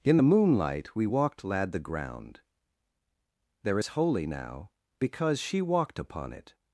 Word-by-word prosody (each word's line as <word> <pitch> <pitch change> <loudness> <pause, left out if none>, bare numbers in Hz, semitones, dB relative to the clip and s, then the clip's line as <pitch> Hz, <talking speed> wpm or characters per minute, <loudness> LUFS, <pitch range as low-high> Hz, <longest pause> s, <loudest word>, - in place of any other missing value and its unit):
"In 150 +4 +6
the 140 -3 +7
moonlight 155 - +4
we 110 -1 0
walked 140 +5 0
lad 95 -1 -2
the - - -3
ground 75 -6 -9 1.2
there 100 0 0
is 105 - -2
holy 155 - +1
now, 65 +3 -9 0.3
because 150 +2 0
she 195 +7 -2
walked 175 -3 0
upon - - -10
it. - - -18
110 Hz, 150 wpm, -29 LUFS, -, 1.2 s, the